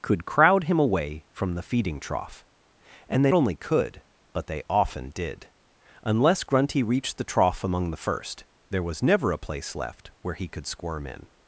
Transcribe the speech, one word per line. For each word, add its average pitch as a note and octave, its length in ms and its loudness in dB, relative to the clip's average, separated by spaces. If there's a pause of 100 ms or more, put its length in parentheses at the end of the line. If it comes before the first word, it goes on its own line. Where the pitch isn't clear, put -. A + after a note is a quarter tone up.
could F2+ 240 0
crowd F3 400 4
him E3 140 2
away D#2+ 520 0
from F#2 240 -2
the F2 60 -4
feeding F2+ 380 -2
trough. - 460 -8 (600)
And C3 160 2
they C#3 100 6
only A#2+ 220 4
could; - 460 -2 (300)
but E2+ 140 -4
they D#2 220 -6
often E2+ 420 0
did. D2+ 380 -8 (540)
Unless B2 420 2
Grunty C#3 380 2
reached A#2+ 360 -2
the - 60 -4
trough - 400 2
among F2+ 260 0
the D#2+ 60 -4
first, - 480 -6 (260)
there F#2+ 120 -2
was E2+ 200 -4
never D3 300 2
a D2+ 60 -2
place - 380 -8
left A#1+ 340 -10 (120)
where F2 120 -4
he F2+ 140 -6
could - 180 -10
squirm D#2+ 400 -8
in. B1 220 -12 (200)